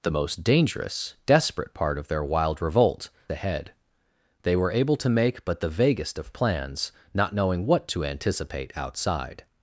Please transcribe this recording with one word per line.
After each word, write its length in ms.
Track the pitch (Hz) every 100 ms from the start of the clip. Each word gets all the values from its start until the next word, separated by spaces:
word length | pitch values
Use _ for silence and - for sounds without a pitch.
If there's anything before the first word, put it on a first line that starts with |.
The 80 | -
most 320 | 73 73 -
dangerous, 720 | 98 147 156 - 50 - - -
desperate 480 | - 151 - - -
part 240 | - 76 73
of 100 | -
their 160 | 78
wild 380 | 71 80 80 78
revolt 480 | 80 104 110 - - _ -
ahead. 400 | - 98 76 - _ _ _ _ _ _ _
They 120 | 90
were 160 | 90 92
able 240 | 110 135 147
to 120 | 127
make 340 | 117 120 -
but 160 | - 85
the 100 | -
vaguest 480 | 80 135 127 76 -
of 140 | -
plans, 580 | - 120 82 69 78 - _ _
not 200 | 95 101
knowing 320 | 104 95 90
what 220 | 87 175 -
to 160 | -
anticipate 680 | 73 71 - 98 80 71 67 -
outside. 680 | 67 - 104 78 64 64 _ _